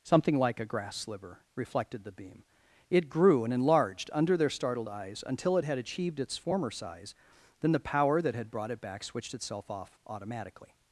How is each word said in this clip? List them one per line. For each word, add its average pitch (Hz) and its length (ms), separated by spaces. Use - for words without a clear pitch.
Something 160 340
like 123 220
a 110 60
grass 104 320
sliver 95 420
reflected 120 480
the 104 80
beam. - 320
It 180 200
grew 156 360
and 117 80
enlarged 127 600
under 165 220
their 156 140
startled 120 400
eyes 101 400
until 180 300
it 151 80
had 143 140
achieved 156 420
its - 180
former 143 320
size, 90 440
then 156 120
the 147 80
power 147 420
that 135 120
had 113 160
brought 113 200
it 117 100
back 98 240
switched - 300
itself 104 360
off 95 360
automatically. 104 680